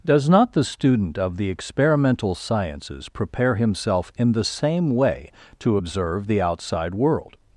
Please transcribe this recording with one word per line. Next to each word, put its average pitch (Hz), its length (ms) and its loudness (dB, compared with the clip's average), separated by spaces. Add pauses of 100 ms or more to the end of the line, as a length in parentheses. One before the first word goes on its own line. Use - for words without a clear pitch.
Does 147 260 2
not 208 240 6
the 147 100 2
student 107 560 0
of 92 180 -4
the 98 120 -2
experimental 131 840 0
sciences 78 760 -6
prepare 123 460 -2
himself 101 640 0
in 120 140 2
the 110 120 0
same 156 520 -2
way 95 360 0 (280)
to 110 180 2
observe 95 540 -2
the 104 140 0
outside 87 520 -4
world? 123 440 -2 (200)